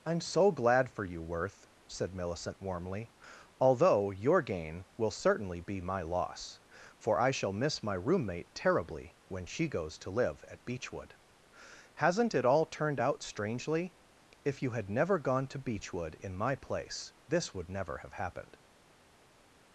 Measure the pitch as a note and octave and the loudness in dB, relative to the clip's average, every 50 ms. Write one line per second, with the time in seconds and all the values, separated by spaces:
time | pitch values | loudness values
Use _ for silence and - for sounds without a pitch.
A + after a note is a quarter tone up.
0 | _ D#3+ E3+ E3+ - - - D#3+ F#3+ G3+ E3+ C3 A#2 A#2 B2 B2+ C3 B2 - - | _ -2 -4 -4 -4 0 2 4 4 4 4 4 4 6 6 6 4 2 -2 -8
1 | G#2 F2 F2 E2 E2 E2 E2+ E2+ E2+ G2+ - - - - - _ _ - - - | -6 -6 -6 -8 -6 -6 -4 -2 -4 -4 -6 -12 -20 -20 -20 _ _ -18 -6 -6
2 | A2+ F2 F#2 F#2 F2+ F2 F2 - - G#2 F#2 - F#2+ F#2+ F2+ F2 F2 F#2 F#2+ G#2 | -6 -6 -4 -6 -4 -4 -6 -6 -8 -10 -10 -8 -8 -8 -6 -6 -6 -8 -8 -8
3 | A2+ - _ _ - - - - - - - - C3 C3 C3 A#2 E3 F#3+ C#3+ G#2 | -10 -12 _ _ -20 -20 -20 -20 -20 -20 -2 4 4 4 6 6 4 4 4 4
4 | G2+ G2+ G2 F#2+ G#2 C3+ F3+ F#3+ C#3 A#2 G#2 F2 D#2+ D#2 D#2+ F2+ F#2+ _ _ - | 2 0 -4 -2 0 2 2 2 2 -2 -6 -6 -6 -8 -10 -12 -12 _ _ -4
5 | A2 G#2+ - - - F#3 G3+ - G#2 F#2 F2 F2 E2+ - G2+ F#2+ F2 F2+ F#2+ G2 | -2 -2 -2 0 0 0 0 0 -4 -8 -8 -8 -8 -8 -8 -8 -6 -4 -4 -4
6 | E2 D#2+ F2 F2+ E2 - - - - - - - _ _ - - - - - _ | -4 -2 -2 -2 -2 -4 -8 -14 -14 -16 -16 -20 _ _ -20 -20 -20 -20 -20 _
7 | - A#2 G#2+ E2+ A#2+ C3+ C3 - - G2+ G2 G2+ C3 D#3 - - - G#2 G2 F2+ | 10 10 10 12 8 6 4 4 0 0 2 2 0 0 0 0 -2 -2 -2 0
8 | F#2 C3 F#3 G3 B2+ F#2+ F2 F2 - - - - - F#3 F3+ C3 F2 - E2 C#2+ | 2 2 2 4 2 0 -2 -4 -8 -10 -14 2 4 4 4 4 0 -2 -8 -10
9 | B1+ - - _ _ - F#2+ F#2 F#2 - - - E3 D3+ - E2+ D#2+ D#2 - - | -10 -14 -18 _ _ -10 -8 -8 -8 -8 -4 -4 -4 -2 -2 -4 -4 -6 -8 -10
10 | - G2 F#2 A#2+ A#2+ E2+ D2 - - - - - _ - B2 B2+ - - - D2 | -10 -6 -2 0 0 0 -2 -6 -16 -18 -18 -14 _ -10 -8 -8 -10 -10 -10 -12
11 | C2+ - - _ _ _ _ _ _ _ - - - - - - - - _ - | -12 -14 -20 _ _ _ _ _ _ _ -20 -20 -20 -20 -20 -20 -20 -20 _ 0
12 | D3 E3 F3+ G#3+ A#3+ A3 - C#3 A#2+ B2 C3+ D#3 D#3+ - - - D3+ D3+ C#3+ B2 | 2 2 2 2 0 2 2 2 4 6 6 4 4 0 -2 -4 -2 -2 0 0
13 | A#2+ C3+ - - - - - - G#2 G#2+ A#2 B2 - D3 D#3 E3 F3+ F3+ _ _ | 0 0 0 -2 -6 -12 -6 -4 -4 -4 -4 -6 -4 -4 -4 -4 -4 -8 _ _
14 | - _ _ _ _ _ - _ _ C#3+ C3+ - C#3+ B2+ A2 A#2+ G#2 F#2+ G2+ B2 | -20 _ _ _ _ _ -20 _ _ -4 -4 -2 -6 -4 -4 -4 -6 -2 0 0
15 | D#3+ F3+ G3+ E3+ C3 C#3 B2+ C3 C3+ C3 - C#3 - C3 A2+ F#2+ - - - F2+ | 2 2 0 0 0 0 0 0 -2 -4 -8 -8 -6 -6 -6 -6 -8 -8 -8 -6
16 | E2+ D#2+ D#2+ - - G2 F#2 F#2 G#2+ C3 C3+ - - - G#2+ E2+ - - - - | -8 -8 -10 -10 -12 -10 -6 -4 -2 -2 -4 -4 -6 -6 -6 -6 -6 -8 -12 -14
17 | - - - _ - - D#3 F3 E3 - - F#2+ E2+ F2+ F#2 G2 F#2+ D2+ C2+ - | -14 -16 -20 _ -6 -2 -2 -2 -2 -4 -8 -10 -10 -8 -6 -6 -6 -6 -8 -10
18 | - C#2 - - G2 F2 - - G1+ - - - _ - _ _ _ _ - _ | -12 -14 -10 -8 -8 -8 -8 -10 -14 -14 -20 -20 _ -20 _ _ _ _ -20 _
19 | _ _ - _ _ _ _ _ _ _ _ _ _ _ | _ _ -20 _ _ _ _ _ _ _ _ _ _ _